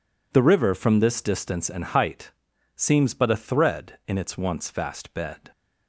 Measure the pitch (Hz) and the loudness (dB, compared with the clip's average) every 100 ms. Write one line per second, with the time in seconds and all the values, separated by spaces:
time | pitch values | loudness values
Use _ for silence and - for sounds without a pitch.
0 | _ _ _ 135 127 190 110 92 120 107 | _ _ _ 4 6 4 2 2 2 4
1 | 113 117 - 95 - 87 - 87 80 143 | 2 0 -4 -6 -4 -6 -6 -8 -2 -2
2 | 95 - - _ _ _ _ - - 147 | -2 -6 -20 _ _ _ _ -8 0 2
3 | 131 - 120 107 - 127 156 85 - - | 2 0 0 0 0 0 0 -2 -14 -18
4 | - 95 90 - 92 80 - - 76 - | -6 -4 -4 -6 -4 -4 -8 -8 -8 -10
5 | - - 78 76 - _ _ _ | -12 -8 -8 -10 -20 _ _ _